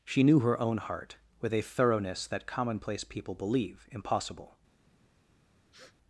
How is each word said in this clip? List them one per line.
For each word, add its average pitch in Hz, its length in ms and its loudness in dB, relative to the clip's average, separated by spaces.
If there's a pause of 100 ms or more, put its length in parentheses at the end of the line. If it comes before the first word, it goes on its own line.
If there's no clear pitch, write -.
She - 200 2
knew 147 160 8
her 120 200 2
own 113 180 0
heart - 400 -8 (240)
with 110 120 -2
a 110 80 2
thoroughness 107 640 0
that - 220 -6
commonplace 113 560 -4
people 101 320 -8
believe 101 560 -2
impossible. - 680 -6 (1500)